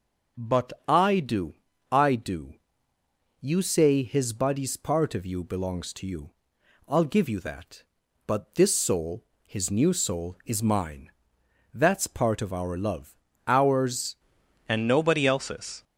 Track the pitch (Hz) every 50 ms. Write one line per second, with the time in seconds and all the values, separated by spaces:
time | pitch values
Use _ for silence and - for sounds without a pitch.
0 | _ _ _ _ _ _ _ 120 117 110 127 127 120 - - _ _ - 147 170
1 | 185 202 196 190 143 117 117 101 87 73 - _ _ _ _ _ _ _ 127 139
2 | 143 143 131 113 - - 92 80 69 65 - _ _ _ _ _ _ _ _ _
3 | _ _ _ _ _ _ _ _ - 131 160 190 185 - - - 160 147 139 139
4 | 131 107 - 143 131 117 110 113 131 139 143 139 135 131 - - - - 147 160
5 | 156 - - 101 90 92 90 90 87 - 95 92 92 92 90 87 87 - - -
6 | - 95 92 78 73 78 _ _ _ _ _ _ _ _ _ _ _ - 135 165
7 | 170 135 - 214 185 - 107 92 - 80 71 71 85 _ - - _ _ _ _
8 | _ _ _ _ _ - 107 107 - _ _ - 185 202 - - - - 101 85
9 | 80 82 87 117 _ _ _ _ _ _ - 104 92 - 101 104 139 180 180 -
10 | - - 90 85 85 87 90 _ _ - 117 104 113 107 107 101 87 78 73 69
11 | 71 - _ _ _ _ _ _ _ _ _ _ _ _ - 110 147 175 196 -
12 | - - _ - 127 113 107 - 107 92 95 90 90 90 87 90 101 107 90 69
13 | 71 - _ _ _ _ _ _ _ - 123 131 139 139 135 131 131 123 127 -
14 | - - - _ _ _ _ _ _ _ _ _ _ - 113 110 113 117 127 151
15 | 160 165 160 151 139 135 131 135 - - 131 120 - - - - _ _ _